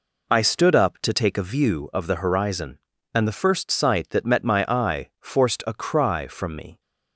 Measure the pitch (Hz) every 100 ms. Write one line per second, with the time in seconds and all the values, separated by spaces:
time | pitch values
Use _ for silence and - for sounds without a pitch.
0 | _ _ _ 117 110 - 175 147 92 _
1 | - 104 110 - 90 131 131 80 71 92
2 | 85 85 92 92 104 90 73 65 _ _
3 | _ 117 107 - 190 185 - - 139 95
4 | 78 101 117 123 117 101 - 123 107 73
5 | 64 _ - 135 123 - - - - 156
6 | 123 82 69 - 90 78 82 87 _ _
7 | _